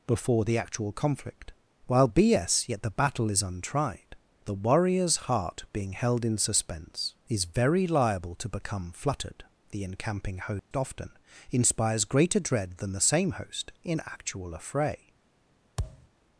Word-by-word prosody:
Before 115 -2 +2
the 115 0 +2
actual 105 0 -4
conflict, 145 +4 -4 0.3
while 130 +2 +6
B 185 - +6
S 210 - +4
yet 115 -3 -6
the 115 - -2
battle 115 -1 0
is 100 +1 +5
untried, 90 -2 -4 0.3
the 105 - -5
warrior's 165 - +3
heart, 115 -9 -2
being 100 -2 -6
held 120 +3 0
in 110 -2 0
suspense, 90 -6 0
is 100 -6 0
very 145 - +2
liable 105 - +1
to - - -7
become 100 -3 -8
fluttered. 85 - -5 0.3
The 100 -2 -7
encamping 95 0 -7
host 100 +7 -7
often 135 0 -6 0.3
Inspires 110 -3 +4
greater 160 - +4
dread 100 - -2
than 100 0 -6
the 100 - -7
same 160 +1 +5
host - - -8
in - - -2
actual 90 -4 -8
affray. - - -3
110 Hz, 145 wpm, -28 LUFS, 95-130 Hz, 0.3 s, while